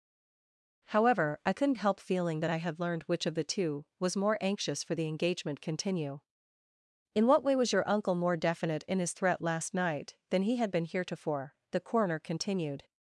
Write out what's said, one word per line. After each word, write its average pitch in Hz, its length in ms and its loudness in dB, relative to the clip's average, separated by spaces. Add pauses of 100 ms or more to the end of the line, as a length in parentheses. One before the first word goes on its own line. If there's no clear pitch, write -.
(840)
However, 214 600 2
I 190 80 2
couldn't 277 260 2
help 196 240 0
feeling 170 400 -2
that 160 100 2
I 165 80 0
had 165 220 -4
learned 175 240 -2
which 175 240 -2
of 160 80 -2
the 160 100 0
two 151 400 -2 (140)
was 180 180 -2
more 208 240 2
anxious 190 420 -2
for 170 120 -4
the 160 120 -2
engagement 175 540 -2
continue. 156 600 -4 (920)
"In 220 120 4
what 269 160 6
way 269 140 2
was 247 160 2
your 190 160 2
uncle 202 260 2
more 175 220 2
definite 165 500 0
in 190 140 0
his 170 120 -2
threat 180 300 0
last 165 320 -2
night, 175 440 -2 (120)
than 185 140 2
he 240 140 0
had 226 140 -2
been 170 140 0
heretofore?" 143 720 -4 (160)
the 180 100 -2
coroner 185 380 0
continued. 160 640 -2 (240)